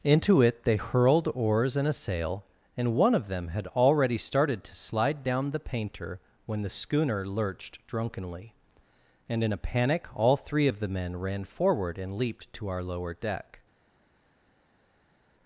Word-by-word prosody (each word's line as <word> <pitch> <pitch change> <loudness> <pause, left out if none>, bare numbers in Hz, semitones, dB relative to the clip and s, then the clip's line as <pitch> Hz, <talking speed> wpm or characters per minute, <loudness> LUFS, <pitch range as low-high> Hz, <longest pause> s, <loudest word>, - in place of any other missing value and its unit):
Into 155 +4 +6
it 120 -1 +3
they 115 -2 +3
hurled 125 +9 +4
oars 115 +2 +1
and 140 +1 +1
a 150 - +2
sail, 95 -2 -1 0.3
and 120 -2 0
one 235 - +6
of 105 - +1
them 90 -3 -5
had 95 +1 -5
already 130 +1 +4
started 135 +1 0
to - - -14
slide 135 +6 0
down 130 +2 -1
the 155 - -3
painter 105 -8 -7 0.2
when 110 -2 -4
the 100 - -4
schooner 130 -11 0
lurched 100 -3 -5
drunkenly; 110 -3 -7 0.7
and 115 -1 -1
in 110 - +1
a 100 - -2
panic 125 +7 0
all 125 +6 +5
three 150 0 +1
of 125 -7 +1
the 105 -1 -4
men 90 -2 -5
ran 95 +2 -5
forward 100 - 0
and 95 +1 -7
leaped 120 -1 -5
to 105 -4 -8
our 90 -1 -4
lower 90 -1 -6
deck. 85 - -7
115 Hz, 165 wpm, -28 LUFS, 95-135 Hz, 0.7 s, Into